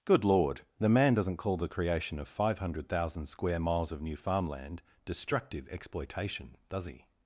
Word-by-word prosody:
"Good 185 - +6
Lord! 95 -8 +4 0.2
The 110 - +4
man 130 +4 +8
doesn't 95 -5 +1
call 100 -4 0
the 85 0 -2
creation 85 -2 -1
of 75 - -8
five 105 0 +1
hundred 85 -6 -5
thousand 85 -3 -2
square 85 -2 0
miles 85 -1 0
of 80 -3 -7
new 80 -1 -5
farmland 85 -3 -3 0.2
destructive - - -1
exploitation, - - -6
does 95 -2 -4
he?" - - -15
85 Hz, 175 wpm, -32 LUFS, 80-95 Hz, 0.2 s, man